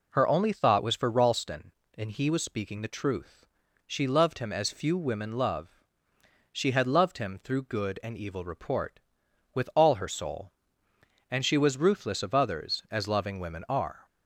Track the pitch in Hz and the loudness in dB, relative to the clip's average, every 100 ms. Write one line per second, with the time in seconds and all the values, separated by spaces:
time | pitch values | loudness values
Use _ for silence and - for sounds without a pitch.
0 | _ - 131 156 214 196 127 101 110 - | _ 2 4 4 2 2 4 4 2 -2
1 | 123 117 123 113 - 78 - _ _ - | 0 4 4 2 -4 -10 -12 _ _ -10
2 | 110 104 143 165 - 113 101 104 110 - | -8 -2 0 0 -2 -6 -6 -6 -8 -2
3 | 143 107 - _ _ _ _ _ _ - | -2 -2 -6 _ _ _ _ _ _ -2
4 | 135 139 165 - 110 95 104 - 143 180 | 2 4 2 0 -6 -4 -4 -4 -2 0
5 | 147 104 107 117 123 80 82 _ _ _ | -2 -4 -4 -2 -2 -2 -8 _ _ _
6 | _ _ _ _ _ - 139 127 127 147 | _ _ _ _ _ -4 0 2 4 4
7 | 180 - 104 95 - 135 131 110 98 95 | 2 -2 -8 -8 -4 -4 -2 -2 -2 -4
8 | 113 113 101 95 87 82 - 127 80 _ | -8 -8 -8 -6 -8 -10 -4 -4 -4 _
9 | _ _ _ _ _ 131 123 - 156 110 | _ _ _ _ _ -6 0 4 4 4
10 | 92 - 76 76 95 _ _ _ _ _ | -4 -6 -6 -8 -12 _ _ _ _ _
11 | _ _ _ 127 127 151 143 131 175 202 | _ _ _ -2 2 4 4 4 2 2
12 | - 95 95 135 127 80 - - _ 107 | -2 -4 0 2 2 -2 -6 -10 _ -4
13 | 101 104 98 98 85 82 - 135 80 - | 0 0 0 -6 -8 -8 -4 -2 -2 -8
14 | _ _ | _ _